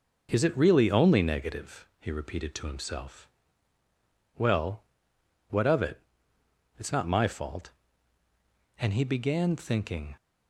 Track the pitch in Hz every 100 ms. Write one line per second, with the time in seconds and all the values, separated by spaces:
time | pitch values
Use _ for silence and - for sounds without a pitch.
0 | _ _ - 117 160 127 170 160 107 101
1 | 175 127 82 76 80 76 - - - _
2 | - 76 73 90 80 - 76 69 - 67
3 | 69 - - _ _ _ _ _ _ _
4 | _ _ _ - 117 90 82 107 _ _
5 | _ _ _ _ _ 101 117 156 87 -
6 | _ _ _ _ _ _ _ - 110 143
7 | 85 92 110 - 73 76 - _ _ _
8 | _ _ _ _ _ _ _ _ 113 104
9 | 131 131 131 160 175 160 - 113 104 85
10 | 73 73 _ _